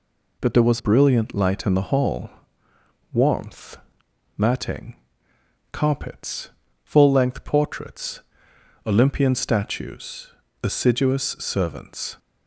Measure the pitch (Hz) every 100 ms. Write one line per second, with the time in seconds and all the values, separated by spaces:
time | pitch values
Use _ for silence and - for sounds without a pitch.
0 | _ _ _ _ 120 120 117 117 - 117
1 | 143 123 110 101 95 95 - 92 95 139
2 | 117 62 - - _ _ _ _ _ _
3 | _ 120 143 98 - - - - _ _
4 | _ _ _ - 107 127 - 76 - -
5 | _ _ _ _ _ _ _ - 151 147
6 | 127 - - - - _ _ _ _ 147
7 | 143 135 127 - - 147 147 - - -
8 | - - _ _ _ _ _ _ 113 101
9 | 135 - 135 127 - 110 101 - - -
10 | - - - _ _ _ 107 - 127 120
11 | 131 135 - - - 101 85 76 50 -
12 | - - _ _